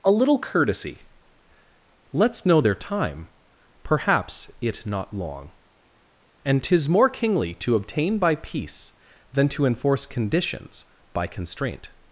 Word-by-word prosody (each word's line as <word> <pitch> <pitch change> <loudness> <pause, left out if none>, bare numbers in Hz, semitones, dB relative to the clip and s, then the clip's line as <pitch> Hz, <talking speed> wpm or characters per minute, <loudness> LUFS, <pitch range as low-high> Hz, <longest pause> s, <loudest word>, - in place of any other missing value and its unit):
a 195 - +6
little 255 +7 +5
courtesy: 260 - 0 1.1
Let's 230 -5 +2
know 165 -4 +7
their 105 -8 +3
time; 80 - -5 0.5
perhaps - - +1
it 115 0 -4
not 100 0 -5
long; 80 -8 -8 0.9
And 135 -1 +2
'tis 165 0 +3
more 200 +10 +6
kingly 210 - -1
to 120 -2 +1
obtain 150 - -1
by 170 -5 +3
peace - - -6 0.4
Than 140 +1 +3
to 140 0 +1
enforce 135 +3 +1
conditions 135 - -3 0.3
by - - -2
constraint. 90 - -7
140 Hz, 125 wpm, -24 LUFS, -, 1.1 s, know